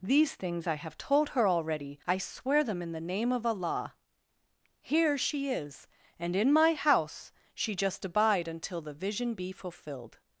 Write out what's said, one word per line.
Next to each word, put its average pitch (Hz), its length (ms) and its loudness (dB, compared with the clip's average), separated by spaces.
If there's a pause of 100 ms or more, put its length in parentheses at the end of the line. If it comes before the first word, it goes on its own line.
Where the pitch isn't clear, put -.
These 285 320 2
things 170 320 -4
I 165 100 0
have 156 220 -10
told 294 320 2
her 233 180 2
already, 156 600 0
I 185 100 2
swear 285 460 0
them 196 180 -2
in 170 100 -4
the 165 80 -4
name 190 320 -2
of 240 140 -2
Allah. 175 500 -2 (840)
Here 311 380 2
she 277 320 -2
is, 151 380 -4 (300)
and 175 180 -2
in 220 160 4
my 320 220 6
house 226 580 0 (220)
she - 220 -4
just 190 280 -2
abide 196 440 2
until 165 340 -6
the 151 120 -8
vision 202 420 -4
be 180 160 -6
fulfilled." 139 680 -10 (240)